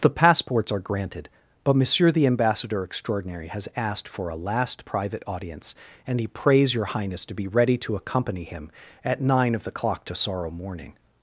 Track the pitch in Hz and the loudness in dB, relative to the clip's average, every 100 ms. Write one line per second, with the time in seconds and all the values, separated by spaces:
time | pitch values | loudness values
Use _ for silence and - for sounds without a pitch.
0 | 143 - 170 165 - 120 - 101 - 98 | 2 6 6 6 2 -2 0 -4 -4 -4
1 | 95 - - _ _ _ - 135 131 - | -4 -10 -14 _ _ _ 2 4 4 4
2 | 170 160 135 123 113 107 107 104 92 - | 4 6 4 4 2 2 -2 -4 -4 -6
3 | - 101 92 87 80 104 - - 110 101 | -2 -2 -4 -10 -8 -8 -8 -4 -4 -4
4 | - - 87 82 90 117 123 - - 104 | -8 -6 -6 -4 -4 -2 -2 -6 -6 -4
5 | 101 104 - 92 90 78 - - - - | -4 -6 -8 -8 -8 -8 -10 -10 -20 -14
6 | - 123 110 - 143 139 135 123 101 110 | -4 -4 -4 2 6 6 6 2 -2 -4
7 | 101 90 - 104 98 110 120 123 - 101 | -4 -4 -6 -6 0 2 4 2 0 -4
8 | - 127 120 90 82 87 76 - - - | -2 -2 0 -6 -8 -12 -12 -18 -20 -8
9 | 127 131 135 131 123 113 104 - 113 95 | -4 0 2 4 2 0 -4 -4 -4 -4
10 | - 90 - 92 85 85 95 87 60 - | -4 0 0 -2 -6 -6 -8 -10 -12 -20
11 | _ _ | _ _